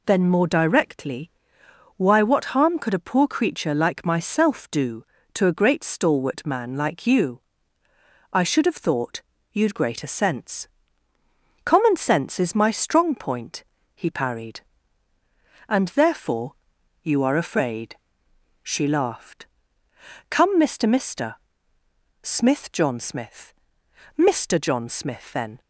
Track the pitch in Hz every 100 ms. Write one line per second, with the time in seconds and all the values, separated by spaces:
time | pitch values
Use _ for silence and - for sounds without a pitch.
0 | - 190 180 180 170 170 160 214 - -
1 | 147 123 160 _ _ _ _ _ _ _
2 | 185 214 214 277 - 254 320 339 - 190
3 | - 254 285 - 214 - 160 147 165 -
4 | 180 165 - - 320 - - 151 127 113
5 | - _ _ - 185 165 202 - - -
6 | 170 143 131 - 156 127 120 135 147 170
7 | 233 262 143 120 _ _ _ _ _ _
8 | _ _ _ 185 180 311 339 - - 123
9 | 120 - _ _ _ 208 214 - 123 113
10 | 143 - 202 127 - - - _ _ _
11 | _ _ _ _ _ _ - 359 453 381
12 | - 175 135 - 180 214 214 - - 320
13 | 349 262 - 123 113 - _ _ _ _
14 | 165 - 131 117 113 - _ _ _ _
15 | _ _ _ _ _ _ - 208 185 -
16 | 320 311 - 117 127 _ _ _ _ _
17 | 160 143 135 147 170 - 127 113 113 -
18 | _ _ _ _ _ _ - - 143 147
19 | 123 113 - - - _ _ _ _ _
20 | - - _ - 359 370 302 - 214 262
21 | - - 113 - _ _ _ _ _ _
22 | _ _ - - 240 285 - - 151 120
23 | - 127 110 - - _ _ _ _ _
24 | - - 370 - - 170 151 123 117 -
25 | 139 113 - 135 113 117